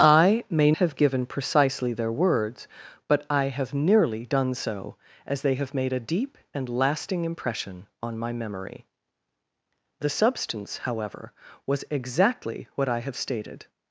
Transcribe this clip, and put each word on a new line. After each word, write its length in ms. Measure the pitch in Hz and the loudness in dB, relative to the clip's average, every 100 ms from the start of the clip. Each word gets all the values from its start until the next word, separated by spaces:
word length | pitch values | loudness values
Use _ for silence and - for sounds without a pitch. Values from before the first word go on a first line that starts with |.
I. 420 | 156 156 180 226 - | 8 8 6 4 0
may 220 | 160 151 156 | 4 4 4
have 200 | 175 139 | 2 4
given 280 | 143 131 | 2 2
precisely 680 | 123 - - 151 139 - 123 | -2 -6 0 2 2 2 -4
their 180 | 113 113 | 0 -2
words, 540 | 117 185 131 107 123 - - - - - | 0 2 2 0 -6 -20 -20 -20 -20 0
but 180 | 147 - | 0 2
I 200 | 143 135 | 0 0
have 240 | 127 131 | -2 -4
nearly 520 | 143 156 220 143 110 117 | 0 4 4 4 -2 0
done 300 | 139 127 123 | 2 2 -2
so, 400 | - 101 95 - _ - | -4 -6 -8 -14 _ -20
as 200 | - 139 | -6 -2
they 120 | 143 131 | 0 0
have 180 | 139 | -2
made 180 | 135 131 | -2 -2
a 80 | 127 | -2
deep 380 | 113 175 269 _ _ | -2 -2 -2 _ _
and 120 | 143 127 | -6 -4
lasting 580 | 120 135 156 - 180 | 0 0 0 -4 -4
impression 640 | 170 170 127 110 - 92 98 _ | -2 -4 -6 -6 -8 -12 -16 _
on 140 | 117 113 | -8 -4
my 160 | 117 | -6
memory. 540 | 120 110 95 95 - _ _ _ _ _ _ _ _ _ _ _ _ | -4 -6 -6 -10 -14 _ _ _ _ _ _ _ _ _ _ _ _
The 100 | 147 | -4
substance, 680 | - 226 262 - 110 101 - | 2 2 2 -8 -8 -8 -8
however, 540 | 131 113 107 - 107 _ - - - | -6 -4 -6 -8 -16 _ -20 -12 -4
was 180 | 139 - | -4 -2
exactly 760 | 143 123 127 214 240 - 117 113 | -6 -4 2 2 2 -8 -8 -8
what 140 | - 135 | -2 -2
I 120 | 117 | -2
have 140 | 120 | -4
stated." 520 | 123 - 120 104 147 - _ _ | -8 -6 -6 -6 -14 -18 _ _